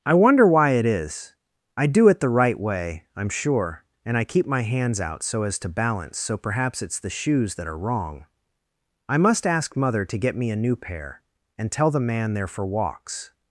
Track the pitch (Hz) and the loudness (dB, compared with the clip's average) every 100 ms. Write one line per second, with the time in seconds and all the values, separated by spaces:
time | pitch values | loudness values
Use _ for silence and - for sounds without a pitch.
0 | - 170 226 277 208 160 147 123 117 101 | 4 6 6 8 6 6 4 4 2 0
1 | 78 - - _ _ _ _ - 143 147 | -4 -10 -16 _ _ _ _ -2 2 6
2 | 220 180 131 120 123 110 104 95 85 80 | 6 6 2 4 2 2 -2 -2 -4 -8
3 | _ 98 101 - 147 131 87 82 _ _ | _ -6 -4 -2 0 0 -2 -6 _ _
4 | 113 120 113 185 156 135 110 127 123 101 | -4 -2 0 0 0 -2 -2 -2 -2 -2
5 | 82 78 - 113 104 92 92 87 113 104 | -4 -6 -6 -2 -2 -4 -6 -2 -2 -2
6 | 76 - - 107 113 107 127 - 98 - | -6 -10 -6 -6 -4 -2 -4 -4 -10 -8
7 | 98 - - 143 107 - 82 80 101 120 | -8 -6 -2 0 0 -4 -8 -6 -4 -4
8 | 82 71 69 _ _ _ _ _ _ _ | -6 -10 -18 _ _ _ _ _ _ _
9 | - 143 196 226 185 165 - 131 131 110 | -2 2 2 2 0 -2 -2 -2 0 0
10 | 95 107 123 107 120 107 120 120 - 85 | -2 -2 -2 -2 -4 0 0 -2 -6 -12
11 | 71 - _ _ _ - 110 - 156 147 | -12 -16 _ _ _ -8 -8 0 0 2
12 | 120 113 110 104 95 - 95 104 92 - | -2 -2 -2 -2 -4 -6 -4 -2 -4 -6
13 | - - - _ _ | -14 -14 -14 _ _